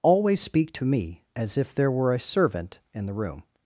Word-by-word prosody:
Always 195 +3 +5
speak 160 0 +1
to 130 - -5
me 110 -11 -2
as 115 -2 -1
if 140 - -2
there 140 -1 +3
were 130 -1 +1
a 125 - -1
servant 110 - 0
in 105 -3 -7
the 100 - -6
room. 100 -9 -7
130 Hz, 215 wpm, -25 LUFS, 100-160 Hz, -, Always